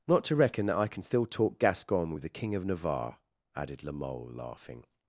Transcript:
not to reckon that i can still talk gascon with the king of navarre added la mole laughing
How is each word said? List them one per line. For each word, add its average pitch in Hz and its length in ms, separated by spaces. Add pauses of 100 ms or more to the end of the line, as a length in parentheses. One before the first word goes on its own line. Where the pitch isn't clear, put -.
not 170 180
to 156 100
reckon 127 300
that 95 120
i 104 100
can 98 160
still 120 220
talk - 340
gascon 92 540
with 76 100
the 78 80
king 107 260
of 92 100
navarre 80 540 (360)
added 69 280
la 73 80
mole 65 400
laughing 60 540 (220)